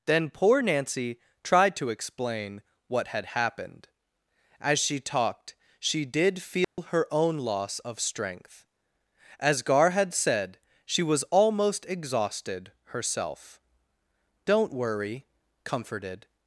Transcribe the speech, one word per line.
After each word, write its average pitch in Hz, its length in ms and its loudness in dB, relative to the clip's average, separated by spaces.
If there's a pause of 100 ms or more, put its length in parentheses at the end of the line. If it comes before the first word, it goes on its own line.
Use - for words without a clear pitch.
Then 160 240 2
poor 233 320 4
Nancy 135 600 -2 (220)
tried 185 340 4
to 131 140 -2
explain 107 720 -6 (260)
what 120 200 0
had 104 180 -4
happened. 95 600 -4 (720)
As 143 200 0
she 143 200 -2
talked - 560 -4 (260)
she 156 220 -2
did 175 380 0
feel - 400 -4
her 165 280 0
own 156 280 2
loss 101 400 -2
of 117 220 -12
strength, - 680 -8 (720)
as 139 240 2
Gar 151 280 6
had 190 220 0
said, 101 460 0 (260)
she - 200 -2
was 151 200 2
almost 208 600 2
exhausted 110 880 -4 (160)
herself. - 720 -6 (840)
"Don't 208 280 2
worry," 110 560 -4 (340)
comforted 101 640 -8 (200)